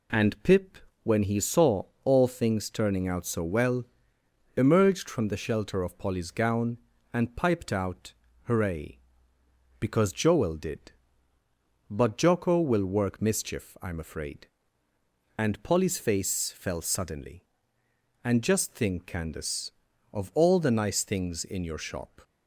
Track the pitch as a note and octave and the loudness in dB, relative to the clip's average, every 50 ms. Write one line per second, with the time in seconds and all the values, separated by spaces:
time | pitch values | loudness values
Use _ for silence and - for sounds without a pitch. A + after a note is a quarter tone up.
0 | _ _ - A2 G#2+ G#2 - - _ - F#3 G3 F#3+ - _ - - - _ _ | _ _ 2 4 4 2 2 0 _ 4 4 4 4 -4 _ -20 -20 -20 _ _
1 | _ A2+ A2 G#2+ G2+ G2 G2+ G2+ - - - F3 E3 C#3 G#2 F#2 - _ _ _ | _ 0 2 2 2 0 0 -2 -2 0 2 4 4 4 4 0 -4 _ _ _
2 | _ C3+ C3+ C3 B2+ B2 - - A#2 A2+ A2+ G#2+ - - - - A2 G2+ G2 F#2 | _ 4 4 4 4 2 0 -2 0 0 0 0 -4 -6 -4 -2 -2 0 0 0
3 | F#2 F#2 F2+ F2+ E2+ - - F#2+ E2+ E2+ F#2 A2+ B2 B2+ B2+ B2 A#2+ _ _ _ | -2 -2 -2 -4 -4 -6 -6 -4 -4 -2 0 0 0 0 0 -2 -6 _ _ _
4 | _ _ _ _ _ _ _ _ _ _ _ - B2+ C#3 D#3+ F#3 G3 G3 F#3 F#3+ | _ _ _ _ _ _ _ _ _ _ _ 2 4 6 6 6 6 4 2 0
5 | - - - - A2 G2+ G2+ F#2+ - - A#2 G#2+ G2+ - - F#2+ F2+ E2+ - _ | -8 -8 -4 -4 -2 -2 -4 -4 -4 -2 -2 -2 -2 -2 -4 -4 -4 -4 -8 _
6 | - G2 F#2 F#2 E2+ E2+ - - A2+ A#2 A#2 A#2 A#2 A#2 A#2+ - _ _ _ _ | -4 -4 -4 -4 -6 -6 -2 -2 0 0 0 0 -2 -2 -4 -8 _ _ _ _
7 | _ _ - A#2+ A#2+ A2+ _ - - F3+ E3+ E3+ - - A2 F#2+ F#2 F#2 F2+ _ | _ _ -2 -2 -2 -2 _ -2 0 0 0 -2 -2 -4 -4 -2 -2 -4 -6 _
8 | _ - _ _ _ _ _ _ _ - A#2+ A2 G#2+ G2 F2 D2+ D2+ - - _ | _ -20 _ _ _ _ _ _ _ -2 0 0 0 0 -2 -4 -8 -12 -14 _
9 | _ _ _ _ _ _ _ _ _ _ _ _ _ _ _ _ - G#2+ - A#2 | _ _ _ _ _ _ _ _ _ _ _ _ _ _ _ _ -6 -2 2 2
10 | G#2+ G2 - - - D#3+ F3+ D#3 A2 E2+ D#2+ D#2+ - D#2+ D2 - _ - _ _ | 2 2 0 0 2 2 4 4 2 -2 -4 -6 -8 -8 -10 -10 _ -20 _ _
11 | _ _ _ _ _ _ _ _ _ _ _ _ _ _ _ _ _ _ G#2 G2+ | _ _ _ _ _ _ _ _ _ _ _ _ _ _ _ _ _ _ 0 0
12 | A#2+ A2+ G#2+ - D#3+ E3+ F3+ F3 - F3 F3 E3+ E3+ C#3 A#2 G#2 G2 F#2 F#2+ G#2 | 0 0 2 2 4 4 4 4 2 0 2 2 2 2 2 0 0 0 0 0
13 | G2+ F#2+ - - G2+ G#2+ G#2+ - - - - C#2 - - - - - F#2 E2+ D#2+ | 0 -2 -2 -2 0 0 0 -2 -6 -8 -10 -10 -12 -14 -18 -12 -10 -8 -8 -8
14 | D#2+ - - D#2+ D2+ C#2+ C#2+ - - _ _ _ _ _ _ _ _ _ _ _ | -10 -10 -8 -8 -8 -8 -10 -14 -20 _ _ _ _ _ _ _ _ _ _ _
15 | _ _ _ _ _ _ _ - A2 G#2+ G#2 - - - E3+ F3+ F#3+ F3 F3+ - | _ _ _ _ _ _ _ -2 -2 -2 -2 -4 -2 0 2 2 2 0 -2 -2
16 | - - G#2 G2 G2 - - - - - - - - G2+ F2 E2+ - - - - | 0 0 0 0 0 -2 -4 -4 -4 -6 -8 -8 -6 -6 -6 -4 -4 -4 -4 -4
17 | F#2 E2 D#2+ C#2+ C2+ - D2+ F2 _ _ _ _ _ _ _ _ _ _ _ _ | -4 -6 -8 -10 -10 -14 -18 -18 _ _ _ _ _ _ _ _ _ _ _ _
18 | _ _ _ _ _ A#2+ A#2+ A#2+ A2+ - F#3+ F#3+ - - _ - A#2+ G2 F2+ E2+ | _ _ _ _ _ 0 0 2 2 2 0 0 0 -6 _ -2 -2 -2 -2 -4
19 | - - - F2 E2 D#2+ D2 - - - - - - - _ _ _ _ _ _ | -8 -8 -6 -6 -6 -6 -8 -8 -8 -8 -8 -8 -10 -12 _ _ _ _ _ _
20 | _ _ - G#2 G2 - _ D3+ E3 F3 F#3 F#3 D#3 C3+ A#2 A2 G#2 G#2 - - | _ _ -8 -8 -8 -4 _ 2 4 4 4 4 2 2 2 2 0 0 -2 -4
21 | - - G#2+ F#2+ F2+ F2 E2+ E2 - - F#2+ F#2+ F2 E2 D#2 D2+ - - - C2+ | -2 -2 -2 -2 -2 -4 -6 -8 -8 -6 -6 -6 -6 -6 -6 -8 -8 -10 -10 -10
22 | - _ _ - - _ _ _ _ | -12 _ _ -20 -20 _ _ _ _